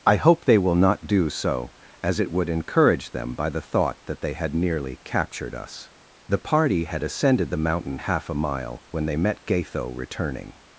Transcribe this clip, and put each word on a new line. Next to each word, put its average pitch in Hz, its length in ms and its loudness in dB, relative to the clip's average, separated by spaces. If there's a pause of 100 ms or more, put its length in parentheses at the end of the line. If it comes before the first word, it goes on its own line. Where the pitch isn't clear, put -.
I 107 120 6
hope 160 300 4
they 117 120 8
will 90 180 4
not 95 300 4
do 87 240 2
so, 65 440 -4 (280)
as 90 180 0
it 104 120 0
would 85 180 0
encourage 82 600 2
them 62 240 -6
by 76 160 -2
the 78 100 -4
thought 80 460 -2
that 76 140 -6
they 76 120 -4
had 78 220 -4
nearly 80 480 -2
captured - 500 -4
us." - 380 -14 (360)
The 98 120 0
party 131 460 2
had 78 180 -4
ascended 95 480 2
the 87 60 -2
mountain 80 420 -2
half 85 320 -4
a 73 100 -4
mile 65 520 -6
when 80 120 -4
they 76 140 -2
met 98 280 -2
Gatho 80 480 -4
returning. 64 600 -8 (240)